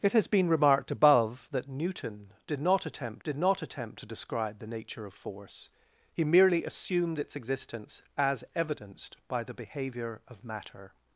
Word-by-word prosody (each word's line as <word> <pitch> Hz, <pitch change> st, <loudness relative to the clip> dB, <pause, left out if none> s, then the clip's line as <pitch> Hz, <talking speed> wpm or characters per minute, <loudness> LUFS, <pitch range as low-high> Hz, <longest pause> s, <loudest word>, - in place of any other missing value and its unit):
It 200 Hz, -1 st, +3 dB
has 225 Hz, -4 st, +6 dB
been 190 Hz, -4 st, +3 dB
remarked 145 Hz, -4 st, +5 dB
above 120 Hz, -5 st, +5 dB
that 140 Hz, -, -3 dB
Newton 130 Hz, -, -5 dB
did 145 Hz, -3 st, -2 dB
not 185 Hz, +6 st, +3 dB
attempt 120 Hz, -5 st, -7 dB
did 150 Hz, -3 st, -3 dB
not 185 Hz, +2 st, +2 dB
attempt 120 Hz, -8 st, -8 dB
to -, -, -12 dB
describe 110 Hz, -1 st, -4 dB
the 110 Hz, -, -10 dB
nature 110 Hz, -1 st, -7 dB
of 100 Hz, -, -13 dB
force; 100 Hz, 0 st, -8 dB, 0.4 s
he 165 Hz, -, 0 dB
merely 175 Hz, +2 st, +7 dB
assumed 175 Hz, -4 st, 0 dB
its 145 Hz, -, -4 dB
existence 125 Hz, -4 st, -5 dB
as 140 Hz, -3 st, +1 dB
evidenced 150 Hz, -, -4 dB
by -, -, -2 dB
the -, -, -10 dB
behavior 120 Hz, -5 st, -6 dB
of 125 Hz, -1 st, -17 dB
matter. 105 Hz, -3 st, -10 dB
135 Hz, 165 wpm, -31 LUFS, 110-165 Hz, 0.4 s, merely